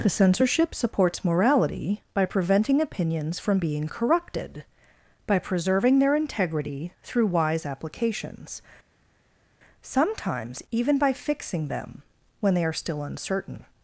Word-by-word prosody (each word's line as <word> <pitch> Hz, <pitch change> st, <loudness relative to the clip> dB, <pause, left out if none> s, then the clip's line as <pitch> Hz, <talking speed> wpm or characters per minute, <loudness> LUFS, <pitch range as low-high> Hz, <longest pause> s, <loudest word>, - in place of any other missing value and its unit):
The 210 Hz, -, +4 dB
censorship 245 Hz, -, +4 dB
supports 190 Hz, -7 st, 0 dB
morality 205 Hz, +3 st, +2 dB
by 195 Hz, -1 st, +4 dB
preventing 195 Hz, -, +2 dB
opinions 165 Hz, -, -2 dB
from 200 Hz, 0 st, +1 dB
being 155 Hz, -4 st, -1 dB
corrupted, 325 Hz, -, -2 dB, 0.6 s
by 200 Hz, -4 st, +3 dB
preserving 190 Hz, +10 st, +2 dB
their 280 Hz, +2 st, +4 dB
integrity 165 Hz, -, -3 dB
through 235 Hz, -3 st, +1 dB
wise 160 Hz, -3 st, +1 dB
applications, 160 Hz, -, -5 dB, 1.2 s
sometimes 265 Hz, -, -2 dB
even 265 Hz, +5 st, +2 dB
by 280 Hz, -2 st, +3 dB
fixing 250 Hz, -, -4 dB
them -, -, -7 dB, 0.4 s
when 200 Hz, -3 st, +3 dB
they 175 Hz, -2 st, +1 dB
are 160 Hz, -, 0 dB
still 150 Hz, -2 st, -4 dB
uncertain. 190 Hz, +6 st, -5 dB
195 Hz, 115 wpm, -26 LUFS, 165-250 Hz, 1.2 s, The